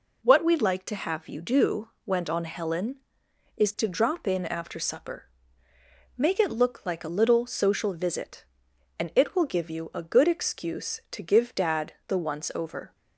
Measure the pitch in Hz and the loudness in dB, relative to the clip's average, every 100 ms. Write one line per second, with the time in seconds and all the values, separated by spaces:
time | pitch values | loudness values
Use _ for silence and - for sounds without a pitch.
0 | _ _ 226 285 330 330 208 185 - 202 | _ _ 6 6 6 2 2 0 -6 -8
1 | - 160 - 156 170 269 185 196 220 _ | -4 -6 -6 -10 0 4 4 0 -6 _
2 | - 185 160 170 165 175 165 165 220 277 | -4 -2 0 -4 -4 -6 -4 -2 -4 -8
3 | _ _ _ _ _ - 208 - 214 180 | _ _ _ _ _ -2 -2 0 -4 0
4 | 233 339 - 185 180 170 170 170 - 160 | 0 0 -4 -2 -4 -6 -8 -8 -8 -8
5 | - - _ _ _ _ _ _ _ _ | -10 -12 _ _ _ _ _ _ _ _
6 | _ - 294 392 381 220 247 - 185 165 | _ 0 0 2 0 2 0 0 -6 -6
7 | 175 175 226 233 240 - 202 202 208 170 | -4 0 4 4 2 0 0 2 -4 -2
8 | 180 143 - - _ _ _ _ _ - | -4 -4 -10 -16 _ _ _ _ _ -8
9 | - - 294 370 311 175 165 160 165 170 | 0 2 2 0 0 -2 -4 -8 -6 -8
10 | 165 240 302 339 - - 170 165 - - | 2 4 4 2 -4 -6 -6 -6 -8 -12
11 | _ - 165 208 240 - 170 160 156 _ | _ -14 2 2 4 -2 0 0 -4 _
12 | - 190 156 147 - 170 165 151 185 _ | -4 -2 -2 -4 -6 -6 -6 -8 -12 _
13 | _ | _